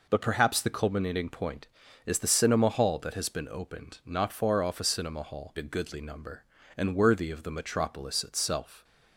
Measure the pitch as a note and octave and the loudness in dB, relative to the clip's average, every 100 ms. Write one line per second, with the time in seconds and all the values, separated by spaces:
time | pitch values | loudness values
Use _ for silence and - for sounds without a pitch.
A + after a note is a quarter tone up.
0 | _ G#2 - A2 A#2 - A2+ - G#2 G2 | _ 2 2 4 4 4 -2 0 0 2
1 | F#2 F2+ E2+ - F2 C#2+ - _ - - | 0 -2 -4 -4 -6 -6 -16 _ -20 -12
2 | - F2+ - - A#2 A2+ A2 - G#2+ D#2+ | -4 -2 2 4 6 6 4 4 2 2
3 | D#2+ F#2+ - F2 D#2 - F2+ - - - | -6 -6 -6 -6 -8 -10 -10 -12 -14 -18
4 | - F2 G#2 - A2 G#2 F2+ - F2+ - | -6 -2 -2 0 2 2 0 -2 -2 -2
5 | E2 D#2 D2 D2 D2 - D2+ F2+ E2 D2+ | -4 -8 -10 -12 -10 -10 -6 -6 -6 -8
6 | D2+ D2+ C#2+ - _ _ - - F#2+ F#2 | -10 -12 -14 -16 _ _ -18 -4 -2 4
7 | A2 G#2+ E2 D#2 E2 D#2+ - - D#2 - | 6 6 0 -4 -6 -6 -4 -2 -2 -4
8 | C2+ - - - - D2 - - _ _ | -4 -4 -4 -4 0 -2 -4 -20 _ _
9 | _ | _